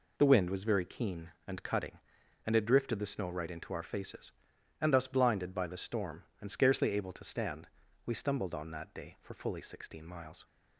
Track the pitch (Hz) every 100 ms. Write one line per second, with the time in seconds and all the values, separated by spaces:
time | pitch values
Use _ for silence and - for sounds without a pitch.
0 | _ _ 143 120 90 95 104 98 90 -
1 | 113 87 82 _ - 95 - 110 - -
2 | _ _ _ _ - 113 107 135 - 104
3 | 104 - 92 87 85 85 - 87 - 104
4 | 98 - - _ _ _ _ _ 156 135
5 | - 131 127 101 90 92 87 90 - 117
6 | 90 78 - _ 104 - 131 131 123 101
7 | 95 - - - 101 76 - _ _ _
8 | - 120 - 139 95 82 80 80 78 -
9 | 76 - - - - 87 - - - 78
10 | 80 87 80 85 - _ _